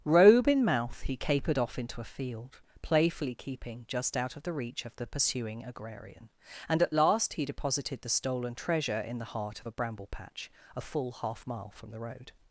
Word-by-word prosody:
Robe 200 - +10
in 280 -3 +6
mouth, 120 - 0
he 135 - -3
capered 140 +1 0
off 115 -2 -2
into 120 -1 -6
a 115 - -11
field; 125 0 -9 0.2
playfully 155 -5 +2
keeping 120 -3 -10
just 125 +1 -1
out 125 0 -2
of 145 - -12
the 175 +3 -5
reach 125 -5 -5
of 120 -1 -13
the 120 - -6
pursuing 120 -4 0
agrarian; 115 -3 -13 0.4
and 160 +1 +3
at 165 - +3
last 155 +9 +4
he 150 - -2
deposited 140 -1 -3
the - - -12
stolen 125 0 0
treasure 145 -7 -1
in 120 +2 -7
the 115 0 -9
heart 105 -1 -6
of - - -11
a 115 - -7
bramble 110 -3 -5
patch - - -12 0.2
a - - -5
full 130 -5 -5
half 115 +1 -7
mile 110 -4 -8
from 110 - -17
the 110 +1 -12
road. 115 +2 -11
125 Hz, 200 wpm, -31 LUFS, 115-145 Hz, 0.4 s, Robe